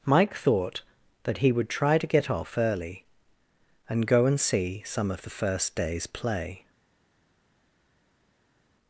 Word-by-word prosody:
Mike 180 +9 +5
thought 90 -1 0 0.4
that - - -3
he 135 -1 +5
would 120 -2 -1
try 150 +2 +3
to 165 - -3
get 150 -3 +3
off 130 - -4
early, 95 -6 -2 0.8
and 115 0 -1
go 120 +1 +6
and 140 +2 +3
see 95 -4 0
some 105 -4 -3
of 95 - -8
the - - -13
first 95 -4 -2
day's 85 +1 -3
play. 95 -5 -6
115 Hz, 135 wpm, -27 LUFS, 95-135 Hz, 0.8 s, go